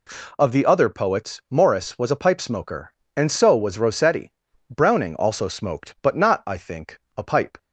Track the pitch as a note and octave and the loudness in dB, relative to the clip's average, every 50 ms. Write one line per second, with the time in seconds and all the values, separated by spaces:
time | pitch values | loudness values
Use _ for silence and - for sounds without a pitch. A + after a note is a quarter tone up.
0 | _ - - - - - - - C#3+ B2+ A#2 C#3 - C3+ F#3 E3+ C#3 G#2+ - - | _ -20 -18 -18 -18 -16 0 0 0 2 2 2 4 4 4 4 2 0 0 -2
1 | A2 F#2+ F#2+ G2+ - - - - _ _ C3 C#3+ F#3+ D#3+ G#2+ F#2+ - - - - | -2 -2 -2 -2 -4 -8 -16 -16 _ _ 2 4 4 4 4 0 -4 -10 -6 -6
2 | B2 A#2 C#3 - - F3+ F#3 F3+ - - A#2 F#2+ F2 - E2+ C#2+ D2+ - _ _ | -2 -2 -2 0 2 0 0 0 -4 -8 -8 -8 -8 -8 -10 -12 -12 -16 _ _
3 | _ _ _ C#3 D3 D#3 - - A#3 A3 D#3 A2+ G#2 G#2 F#2 G#2+ A2+ A2+ G2+ - | _ _ _ -2 -2 -2 2 4 4 4 4 4 0 -4 -2 0 -2 -2 0 2
4 | D#3 D#3+ E3 - - - _ _ _ _ _ _ _ _ A#2+ - D3 G3 A#3+ G3+ | 0 0 0 -2 -8 -12 _ _ _ _ _ _ _ _ -2 2 2 2 2 2
5 | A2 E2+ - - F#2 G#2+ A2 - G#2+ F2+ - - A2 F#2+ D#2+ D2 - - - _ | -2 -4 -4 -2 -2 -2 0 -2 -6 -6 -6 -6 -6 -6 -6 -8 -12 -18 -20 _
6 | - C#3 A2+ C#3+ G3 A3+ G3 - _ - G2 F2+ - - F2 D#2+ D#2 - - _ | 0 0 2 2 2 2 2 0 _ -8 -8 -8 -8 -12 -12 -12 -12 -16 -20 _
7 | _ _ _ - G#2 - - A#2+ - - - - _ _ | _ _ _ -12 -6 0 0 0 0 -2 -10 -20 _ _